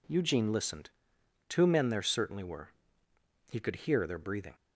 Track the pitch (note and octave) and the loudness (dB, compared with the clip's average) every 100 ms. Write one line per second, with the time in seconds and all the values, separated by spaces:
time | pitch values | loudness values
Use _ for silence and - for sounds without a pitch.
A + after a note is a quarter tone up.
0 | - E3 E3+ C3 G#2+ G#2+ - D#2 - _ | 0 -2 2 2 2 0 -2 -8 -16 _
1 | _ _ _ _ _ - F3 E3 B2+ G#2+ | _ _ _ _ _ 4 6 6 2 0
2 | - - G#2+ G2+ F2+ D#2 D2 _ _ _ | 0 0 -2 -4 -8 -10 -14 _ _ _
3 | _ _ _ _ _ A2+ - F#2+ - C3+ | _ _ _ _ _ -6 -4 -4 0 0
4 | E2 E2+ F2 G2+ F#2 - _ | 0 -6 -6 -6 -8 -18 _